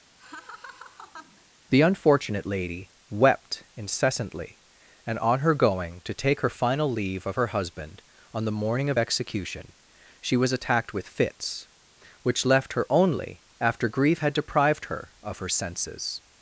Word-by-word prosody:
The 135 +3 +8
unfortunate 145 - +3
lady 90 -1 -5 0.2
wept 130 +6 +3
incessantly; 105 -5 -2 0.5
and 115 0 -4
on 120 +4 +2
her 165 +2 +5
going 90 - +1
to - - -7
take 140 +2 +1
her 125 - +2
final 130 +5 0
leave 95 -5 -4
of 95 - -4
her 120 +1 +1
husband, 90 -7 -6 0.3
on 110 0 -3
the 110 - -2
morning 115 +6 -1
of 140 -4 +2
execution, 115 -4 -2 0.5
she 125 - +1
was 130 +1 +2
attacked 125 - 0
with - - -6
fits, - - -3 0.5
which 125 +1 +1
left 135 +1 +4
her - - 0
only 180 -7 +2 0.2
after 115 0 +1
grief 145 +9 +2
had 150 -2 0
deprived 150 0 +2
her - - -9
of - - -9
her - - -7
senses. - - -2
120 Hz, 145 wpm, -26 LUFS, 105-140 Hz, 0.5 s, The